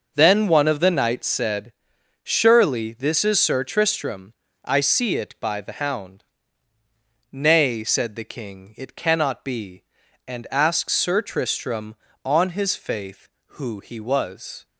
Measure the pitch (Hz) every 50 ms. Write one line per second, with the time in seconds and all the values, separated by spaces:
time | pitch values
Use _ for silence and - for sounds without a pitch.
0 | _ _ _ 139 151 175 202 214 214 190 165 151 147 156 156 147 165 185 180 151
1 | 120 117 120 - - - - - 120 110 107 104 104 113 _ _ _ _ _ _
2 | _ _ _ _ _ - - - - 226 233 240 214 156 127 117 113 113 113 113
3 | 127 147 160 - - 208 214 - - - 143 131 131 - - 214 214 208 - -
4 | - 135 104 95 95 104 _ _ _ _ _ _ _ - 135 143 139 - - -
5 | 247 226 165 120 107 _ - _ - 110 104 104 98 - 107 - 143 143 135 110
6 | 95 92 95 - _ _ _ _ _ _ _ _ _ _ _ _ _ _ _ _
7 | _ _ _ _ _ _ - 135 143 151 165 165 147 127 120 110 107 - - -
8 | 120 113 104 113 110 _ - 127 110 101 98 95 95 107 113 - 131 117 _ -
9 | - 165 165 165 156 135 120 _ _ 143 135 117 104 92 90 90 _ _ _ _
10 | _ _ _ _ _ - 127 120 117 - 123 139 151 165 170 - - - - -
11 | - 180 180 208 214 - - 160 131 - - - - 131 117 107 107 107 107 _
12 | _ _ _ _ _ 131 143 160 180 185 160 202 202 190 - - - - 117 107
13 | 98 95 95 - - _ _ _ _ _ - - 143 120 110 98 - - 123 113
14 | 107 117 135 139 110 92 95 - - - - - - _ _